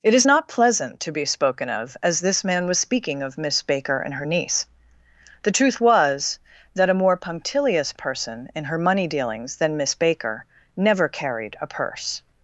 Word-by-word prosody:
It 220 +3 +6
is 255 +1 +7
not 285 +4 +5
pleasant 235 -2 +2
to 165 - -5
be 150 -2 -3
spoken 130 -3 0
of 120 +2 -6
as 170 -2 +2
this 190 +2 +1
man 180 -1 0
was 180 0 +2
speaking 155 - -1
of 135 +2 -8
Miss 145 -3 +1
Baker 135 -1 -1
and 140 - -7
her 145 +1 -6
niece. 165 - 0 0.8
The 210 - +1
truth 260 +2 +3
was, 150 -13 +4 0.3
that 185 0 +3
a 185 - +5
more 190 -1 +4
punctilious 180 - -1
person 125 -1 -7
in 155 - -6
her 165 +3 -3
money 185 +2 +2
dealings 125 -4 -5
than 155 -1 -1
Miss 140 -2 0
Baker 155 -10 -1 0.3
never 195 -1 +3
carried 115 -7 -6
a - - -5
purse. - - -5
165 Hz, 185 wpm, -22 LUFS, 135-190 Hz, 0.8 s, is